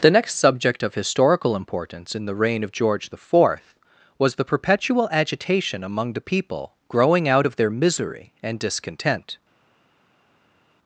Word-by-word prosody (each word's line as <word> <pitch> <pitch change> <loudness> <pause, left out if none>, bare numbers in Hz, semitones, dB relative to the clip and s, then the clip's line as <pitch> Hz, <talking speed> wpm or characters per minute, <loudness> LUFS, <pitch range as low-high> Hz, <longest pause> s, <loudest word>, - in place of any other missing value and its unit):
The 155 - +10
next 225 +7 +3
subject 125 -1 +3
of 105 -3 -3
historical 120 - +2
importance 85 -1 -8
in 105 -1 -7
the 100 - -5
reign 110 +2 0
of 100 - -7
George 110 -2 -1
the - - -16
Fourth. - - +2 0.4
was 135 -2 +2
the 135 +1 -3
perpetual 205 - +1
agitation 155 - -1
among 110 +5 -5
the - - -9
people 190 0 -4
growing 150 +6 +3
out 135 +2 +5
of 135 -4 -2
their 110 -2 +2
misery 165 +10 -2
and 115 +1 -6
discontent. - - -4
125 Hz, 150 wpm, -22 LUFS, 110-160 Hz, 0.4 s, The